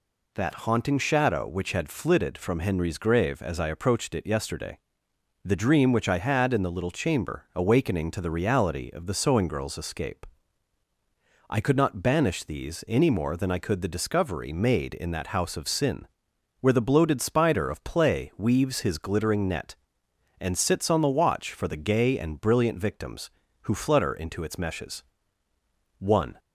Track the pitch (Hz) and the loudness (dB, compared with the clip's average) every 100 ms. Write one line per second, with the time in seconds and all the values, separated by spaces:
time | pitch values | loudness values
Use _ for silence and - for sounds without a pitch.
0 | _ _ _ - 90 - - 113 143 139 | _ _ _ -4 -4 -4 0 0 2 0
1 | - 151 139 76 55 90 - 92 76 - | 2 2 2 0 -2 -4 -2 -4 -4 -6
2 | 151 175 73 - - 85 95 92 87 76 | 0 2 2 -4 -4 -2 0 0 0 0
3 | 110 117 78 69 62 87 78 78 131 117 | 2 4 2 -2 -6 -4 -4 0 0 0
4 | - 80 - 107 - 82 - - _ _ | -2 -8 -2 -2 -2 -8 -8 -12 _ _
5 | _ _ _ _ 92 92 113 156 131 117 | _ _ _ _ -2 0 4 6 6 4
6 | - 90 120 135 127 120 90 90 87 - | 2 -2 0 0 2 0 0 -2 -6 -4
7 | 165 151 80 - _ 90 90 127 - 90 | -2 0 -2 -8 _ -2 4 4 4 -2
8 | 80 - 82 82 95 135 92 69 60 - | -2 -4 -4 -2 0 2 0 -2 -10 -10
9 | 87 98 - 123 85 73 69 - - - | -6 -2 2 2 2 -2 -6 -8 -10 -8
10 | 71 - - _ _ _ _ _ _ _ | -8 -8 -20 _ _ _ _ _ _ _
11 | _ _ _ _ _ 110 - 135 139 95 | _ _ _ _ _ -2 2 2 2 2
12 | 123 156 117 - - 73 65 80 - 117 | 2 4 2 0 -8 -8 -8 -10 -2 2
13 | 170 98 73 87 95 90 - 95 90 76 | 4 2 0 -2 -2 -2 -2 -2 -2 -6
14 | - 170 160 78 62 82 120 107 65 - | -2 -2 -2 -4 -6 -2 2 2 -2 -6
15 | 87 82 - 95 85 - 73 - 139 82 | -6 -4 -2 -2 -2 -4 -6 -2 -2 -2
16 | - _ _ _ _ _ 131 127 110 143 | -10 _ _ _ _ _ 2 2 4 4
17 | 165 131 - 156 165 127 67 - - 170 | 6 2 0 2 4 2 -2 -6 -4 2
18 | 156 76 64 - 107 127 135 127 101 78 | 2 2 -4 -2 2 4 2 0 -2 -2
19 | - 104 110 104 98 82 - - _ _ | -2 0 2 2 0 -2 -6 -18 _ _
20 | _ _ _ _ 92 92 - 185 - 160 | _ _ _ _ -4 -2 0 0 0 2
21 | 147 135 165 - - - 87 78 78 107 | 2 2 0 0 -8 -6 -6 -4 0 2
22 | 123 131 82 76 107 120 117 - 104 - | 2 0 -4 -2 2 4 2 0 -4 -4
23 | 69 55 - _ _ _ - 104 - 147 | -10 -10 -16 _ _ _ -4 -2 4 4
24 | 76 - 82 - 78 - 85 - - - | 2 -4 -8 -6 -8 -4 -6 -6 -12 -14
25 | _ _ _ _ _ _ _ _ _ _ | _ _ _ _ _ _ _ _ _ _
26 | 98 104 65 - _ | 2 2 2 -10 _